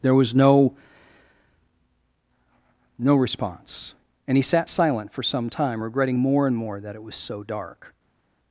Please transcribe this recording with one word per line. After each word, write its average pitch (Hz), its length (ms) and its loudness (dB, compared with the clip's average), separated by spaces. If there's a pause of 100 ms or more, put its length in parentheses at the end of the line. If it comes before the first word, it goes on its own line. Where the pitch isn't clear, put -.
There 131 140 2
was 127 180 4
no 139 400 6 (2250)
no 135 180 2
response, - 800 -4 (320)
and 135 100 2
he 135 60 2
sat 165 260 0
silent 127 440 -2
for 123 120 -8
some 120 240 -4
time, 117 360 -4
regretting 127 360 -2
more 139 300 2
and 123 80 0
more 107 240 -8
that 104 160 -12
it 110 80 -18
was 110 120 -14
so 104 280 -10
dark. 101 500 -12 (580)